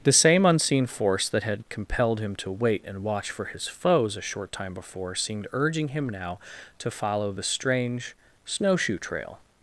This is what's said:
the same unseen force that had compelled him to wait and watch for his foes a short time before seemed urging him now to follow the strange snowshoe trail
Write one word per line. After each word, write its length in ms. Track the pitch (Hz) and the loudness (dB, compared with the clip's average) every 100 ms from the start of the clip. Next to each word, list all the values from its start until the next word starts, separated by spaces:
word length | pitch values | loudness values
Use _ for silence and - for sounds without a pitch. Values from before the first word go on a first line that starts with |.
the 80 | 143 | 6
same 360 | - 160 180 190 | 8 8 8 6
unseen 400 | 160 - 139 127 | 6 4 2 2
force 420 | - 104 95 - | 0 2 2 0
that 140 | 113 | 0
had 260 | 110 104 - | -2 -6 -6
compelled 500 | - 101 - 117 110 | -8 -4 0 2 0
him 160 | 107 98 | -4 -6
to 140 | 95 | -8
wait 300 | 98 120 101 - | 0 2 0 -2
and 160 | 98 | -6
watch 260 | 104 104 - | -4 -4 -6
for 160 | - | -8
his 220 | 98 - - | -8 -6 -10
foes 500 | - 180 170 110 101 | -2 4 4 2 -2
a 40 | |
short 300 | - 104 95 | -8 -8 -8
time 220 | - 95 | -8 -8
before 400 | 92 - 95 92 | -8 -10 -8 -6
seemed 320 | 92 - 107 98 | -4 -4 -6 -4
urging 360 | 123 151 160 151 | 0 0 0 -4
him 200 | 151 135 | -4 -4
now 300 | 98 90 - - - - _ | -4 -8 -8 -12 -18 -20 _
to 100 | 120 | -8
follow 460 | - 107 104 104 | -4 -2 0 -2
the 100 | 98 | -4
strange 720 | - - 135 127 123 123 - - _ _ | -4 -2 0 0 0 -4 -8 -16 _ _
snowshoe 520 | - - 196 185 - 92 | -10 0 2 2 2 -2
trail 420 | - 80 - - _ _ | -4 -8 -8 -16 _ _